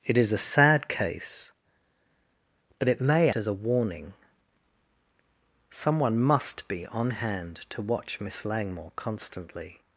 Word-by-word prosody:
It 125 - +2
is 115 -3 +4
a - - +2
sad 145 +7 +6
case - - -5 1.3
but 135 - 0
it 125 - +3
may 155 +5 +5
as 110 -1 -3
a 105 - 0
warning. 110 -2 -2 1.6
Someone 145 -7 +1
must 135 +1 +1
be 85 - -5
on 120 +1 -2
hand 100 -8 -5
to - - -8
watch 115 -1 -4
Miss 100 0 -8
Langmore 95 -7 -5
constantly." 90 -5 -9
115 Hz, 125 wpm, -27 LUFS, 100-125 Hz, 1.6 s, sad